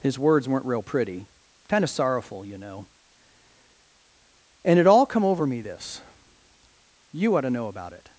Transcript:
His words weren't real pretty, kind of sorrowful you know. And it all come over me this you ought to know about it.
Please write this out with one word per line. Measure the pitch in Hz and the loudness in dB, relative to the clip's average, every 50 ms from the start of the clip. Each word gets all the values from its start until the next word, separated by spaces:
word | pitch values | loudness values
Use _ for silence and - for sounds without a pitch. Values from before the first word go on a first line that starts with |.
His | - 139 127 | -2 -4 -2
words | 131 135 156 160 147 120 131 | 2 2 4 4 4 2 0
weren't | 135 131 - | -2 -2 -2
real | 127 123 113 | -2 -4 -4
pretty, | 98 - - 135 117 101 90 90 104 _ _ _ _ _ _ _ _ | -4 -4 -2 -2 -2 -2 -6 -12 -14 _ _ _ _ _ _ _ _
kind | - 208 208 185 | -2 0 0 0
of | 139 | 0
sorrowful | - - 139 131 131 123 - - - 95 98 | -2 -2 -2 0 -2 -2 -4 -8 -14 -14 -12
you | 101 101 | -12 -14
know. | 95 101 101 95 101 101 _ _ _ _ _ _ _ _ _ _ _ _ _ _ _ _ _ _ _ _ _ _ _ _ _ _ _ _ _ _ _ _ _ _ _ - | -14 -14 -14 -14 -14 -16 _ _ _ _ _ _ _ _ _ _ _ _ _ _ _ _ _ _ _ _ _ _ _ _ _ _ _ _ _ _ _ _ _ _ _ 2
And | 190 175 175 | 4 4 6
it | 170 | 8
all | 185 202 240 269 | 8 8 6 4
come | 269 - 226 202 | 2 0 0 0
over | 190 190 165 156 | 0 0 0 -2
me | 139 127 117 | -4 -4 -6
this | 107 104 - - - - - - - - - _ _ _ _ _ _ _ _ _ _ _ _ _ _ _ _ _ _ _ | -8 -12 -14 -14 -14 -16 -16 -16 -18 -20 -20 _ _ _ _ _ _ _ _ _ _ _ _ _ _ _ _ _ _ _
you | - 151 196 233 196 | -6 -2 0 2 2
ought | 156 | 2
to | 131 131 | 0 0
know | 123 120 117 | -4 -4 -6
about | 104 98 104 90 87 | -8 -10 -12 -14 -14
it. | 87 - _ - - | -16 -18 _ -20 -20